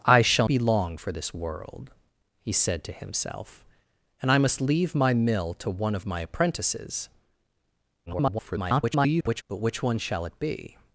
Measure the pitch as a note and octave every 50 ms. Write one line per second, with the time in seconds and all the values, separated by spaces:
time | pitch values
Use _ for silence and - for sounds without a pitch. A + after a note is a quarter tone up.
0 | - - B2+ B2 A#2 - - - A#2 A2+ C#3+ B2 A#2+ A2+ A2 G#2 F#2 E2+ E2 D#2
1 | - G2+ E2+ D#2+ D#2 - - E2+ E2 E2 D#2+ E2+ - - - - - - - _
2 | _ _ _ _ _ _ _ _ _ A2+ G2+ - - - F2+ E2 - - - -
3 | G2 G2 - - - G1+ - - - - - - - - _ _ _ _ _ _
4 | _ _ _ _ - C3 C3 C#3 C#3 C3 - - C3+ C3 D3 E3 F3+ E3 - D3
5 | C3 C3 B2 A#2 A#2 A#2 A2+ G2 E2+ E2+ F2 _ - A2+ F#2 F#2 G#2+ G#2+ G#2 F#2+
6 | - G2 F2+ E2+ E2 - - - E3+ F3 E3 - - - - - - - - -
7 | - - _ _ _ _ _ _ _ _ _ _ _ _ _ _ _ _ _ _
8 | _ - - - C#3+ C3 G2 A2 - - - G2+ F#2 F2+ G#2 C#3+ - A#2 - D3
9 | C#3 C#3+ D#3 E3+ - - A2+ - - _ G2+ F#2 A2 A2+ - - - B2 A#2 A2
10 | - - G2+ E2+ E2+ E2+ - _ - D#3 - - G1+ G1+ - - _ _